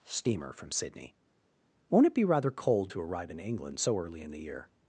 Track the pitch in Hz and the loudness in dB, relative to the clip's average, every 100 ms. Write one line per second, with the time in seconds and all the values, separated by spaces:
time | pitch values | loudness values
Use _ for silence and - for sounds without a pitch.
0 | - - 123 101 69 - 73 - 69 65 | -8 -2 0 0 -4 -10 -6 -6 -6 -10
1 | 65 _ _ _ _ _ _ _ _ 196 | -18 _ _ _ _ _ _ _ _ 6
2 | 330 - 196 151 135 - - 107 92 95 | 6 6 4 4 2 0 2 2 2 -6
3 | 82 90 85 80 101 113 71 71 135 104 | -4 -6 -6 -8 -6 -6 -6 -2 0 0
4 | 85 82 76 76 78 65 - _ | -4 -10 -12 -10 -10 -12 -14 _